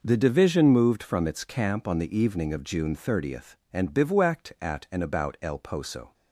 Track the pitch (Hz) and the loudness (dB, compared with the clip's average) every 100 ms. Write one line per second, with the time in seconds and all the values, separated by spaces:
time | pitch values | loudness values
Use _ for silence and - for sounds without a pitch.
0 | 120 117 127 135 185 170 151 123 120 110 | 0 2 4 4 4 6 6 6 4 2
1 | - 95 80 - - - 101 104 104 85 | -4 -2 -2 -4 -8 -4 -2 -4 -2 -2
2 | 82 107 113 98 78 76 69 85 78 76 | -2 0 0 0 -4 -4 -4 -2 -2 -4
3 | - 104 71 62 - _ _ 90 92 98 | -2 -4 -4 -10 -16 _ _ -4 -2 0
4 | 147 202 175 160 - - 82 73 - 90 | 2 2 2 -2 -14 -10 -8 -8 -8 -6
5 | 82 80 73 - 82 71 - 76 67 67 | -4 -4 -4 -6 -10 -10 -8 -8 -8 -14
6 | 58 _ _ | -16 _ _